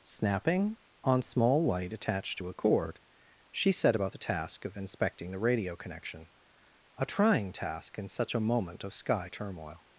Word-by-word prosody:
Snapping 165 - +1 0.3
on 130 -1 +4
small 130 +5 +4
light 90 - -1
attached 95 -3 -2
to 90 - -5
a 90 - -7
cord, - - +1 0.5
she 195 - +3
set 115 - +5
about 100 -3 -1
the - - -14
task - - -3
of 95 - -7
inspecting 95 -2 -3
the 95 - -7
radio 110 -6 +1
connection, - - -10 0.7
a - - 0
trying 200 - +3
task - - -5
in 100 -2 -7
such 120 0 0
a 115 - +1
moment 110 -6 -1
of 100 - -8
sky 100 -8 +1
turmoil. 85 -6 -10
105 Hz, 170 wpm, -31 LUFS, 95-125 Hz, 0.7 s, set